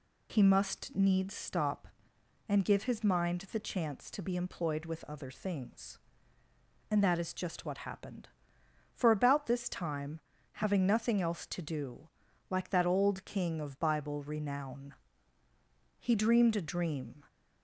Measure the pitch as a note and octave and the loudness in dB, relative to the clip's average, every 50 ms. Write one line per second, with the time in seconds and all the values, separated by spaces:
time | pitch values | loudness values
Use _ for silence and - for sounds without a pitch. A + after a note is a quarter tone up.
0 | _ _ _ _ _ _ - G#3+ G3+ G3 F#3+ F#3+ G3+ - - - - - - - | _ _ _ _ _ _ 4 6 6 8 6 6 2 0 -4 -8 -8 -6 0 2
1 | G3 G3 F#3+ F#3 F#3+ G3 - - - - - F3 D3+ C#3+ - - - - _ _ | 2 4 4 2 0 -2 -6 -8 -8 -2 -2 0 0 0 -2 -4 -10 -20 _ _
2 | _ _ _ _ _ _ _ _ _ - G3 G3+ F#3+ - G3+ G3 - - A#3+ G#3 | _ _ _ _ _ _ _ _ _ 0 2 2 4 4 2 2 4 -2 -2 0
3 | - G3+ F#3 F3 F3 F3 F3 F3 - - - G#3+ - - - F#3 E3 D3+ C#3 - | 2 2 2 2 2 0 -2 -4 -6 -6 -8 -8 -6 -4 -4 -4 -4 -4 -6 -8
4 | - - - - E3 F#3+ F3 F3+ F3+ F3+ - - F3 D#3+ D3+ D#3 D#3 E3 E3 D#3+ | -12 -12 -10 -8 -6 -4 -4 -4 -4 -6 -4 -4 -2 -2 -2 -2 -4 -6 -8 -8
5 | - - D3+ C#3+ - C3 - - - F#3+ F3 C#3+ B2 A#2 - - - - - - | -6 -10 -10 -10 -10 -12 -12 -8 -6 -6 -4 -4 -6 -10 -12 -14 -14 -14 -14 -16
6 | _ _ _ _ _ _ _ _ _ _ _ _ _ _ _ _ _ _ G#3+ G#3 | _ _ _ _ _ _ _ _ _ _ _ _ _ _ _ _ _ _ 2 2
7 | G3 F#3 F3 E3+ E3+ - - - F#3 E3 - - - D#3 C#3 - - B2+ B2 - | 4 4 2 2 -2 -4 -4 -4 -6 -6 -6 -6 -8 -8 -8 -6 -8 -10 -10 -10
8 | - C3 - - - - _ _ _ _ _ _ _ _ _ _ _ _ _ - | -10 -12 -12 -12 -16 -18 _ _ _ _ _ _ _ _ _ _ _ _ _ 2
9 | - A#3 A3 G3 B3 B3 C#4 D4+ - - A#3+ A#3+ - - - - F3+ D#3+ D3 C#3+ | 4 4 6 6 4 4 4 2 2 -2 -2 -2 -2 -8 -6 -6 -4 -4 -4 -4
10 | C#3+ C#3+ D3+ D#3+ _ _ _ _ _ _ _ - - G3 G3+ G3 F#3 F#3 G#3 A#3 | -6 -6 -8 -10 _ _ _ _ _ _ _ -4 0 2 4 4 4 4 2 2
11 | - - G#3+ G3+ F3+ E3 E3+ - - - - - D#3 - D#3+ D3+ C#3+ B2+ A#2+ - | 2 0 0 2 0 0 -2 -4 -8 -8 -8 -8 -6 -4 -4 -4 -4 -4 -8 -12
12 | - - _ _ _ _ _ _ _ _ F#3 F#3 - - - F3+ E3+ F3 F3+ F#3+ | -16 -20 _ _ _ _ _ _ _ _ -2 -2 0 2 2 2 4 4 4 4
13 | G3+ G3+ G3 F#3+ - - - G3 F3+ E3+ E3 D#3+ D3+ C#3+ C3 _ E3+ D#3 D#3 D3+ | 4 2 2 0 -8 -4 -2 -2 0 0 -2 -2 -4 -6 -4 _ 0 0 0 0
14 | C#3+ D3 D3 D3 C#3 C#3+ D3+ D3+ D3+ D3 C#3+ C#3+ C#3 C3+ C3 C3+ C#3 C#3+ - - | -2 -4 -4 -4 -4 -4 -4 -4 -2 -4 -4 -4 -6 -8 -10 -12 -12 -14 -16 -20
15 | _ _ _ _ _ _ _ _ _ _ _ _ _ _ _ _ _ _ _ _ | _ _ _ _ _ _ _ _ _ _ _ _ _ _ _ _ _ _ _ _
16 | - - A#3 G3+ G#3+ A3 A#3 A#3 A#3+ A#3 G#3 G#3+ E3 D3 - F3 F3 E3 D3+ C3+ | 0 0 0 2 4 4 6 6 6 4 4 2 -2 -2 -2 -2 0 0 -2 -4
17 | B2+ A2+ A2+ D3+ - _ _ _ _ _ _ _ | -6 -8 -12 -16 -20 _ _ _ _ _ _ _